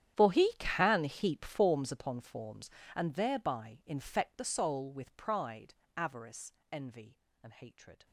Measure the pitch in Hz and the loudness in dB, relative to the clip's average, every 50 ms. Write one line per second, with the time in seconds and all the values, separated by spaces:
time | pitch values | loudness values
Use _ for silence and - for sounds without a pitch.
0 | _ _ _ - 214 202 175 311 370 453 - _ - - - - 180 208 220 180 | _ _ _ 6 6 8 8 6 6 6 4 _ -4 -2 2 4 4 6 6 4
1 | 151 139 - - - 190 143 - - - - - 208 185 160 143 135 - 135 - | 2 -2 -4 0 0 0 0 -2 -8 -10 2 4 6 6 6 2 0 -4 -6 -6
2 | - 139 123 120 - - - 120 113 107 107 107 - - - - - - - - | -6 -6 -6 -8 -10 -10 -12 -10 -10 -10 -12 -14 -16 -18 -18 -20 -20 -10 -6 -2
3 | 175 165 135 170 208 254 277 247 - 156 131 117 110 113 113 - _ - 156 139 | -2 -2 0 0 0 0 0 0 -2 -2 -2 -2 -8 -14 -18 -20 _ -6 -6 -6
4 | - - - 214 - _ _ - 254 - - - 196 160 143 135 135 135 139 135 | -6 -2 -2 -2 -2 _ _ -10 -6 -4 -2 0 0 0 0 -4 -6 -8 -10 -12
5 | 127 - _ - - - 214 196 151 117 110 110 110 - - _ _ _ _ 170 | -12 -14 _ -10 -4 -4 -2 -2 -4 -6 -10 -12 -16 -20 -20 _ _ _ _ -6
6 | 170 156 135 120 113 113 - - - - _ _ _ _ 160 147 139 127 110 120 | -6 -6 -6 -10 -14 -14 -14 -14 -16 -16 _ _ _ _ -10 -8 -8 -10 -12 -14
7 | 107 107 - _ _ _ _ _ - 113 - - 131 120 _ - - - - _ | -18 -20 -20 _ _ _ _ _ -20 -20 -18 -18 -20 -20 _ -20 -20 -20 -20 _
8 | - _ | -20 _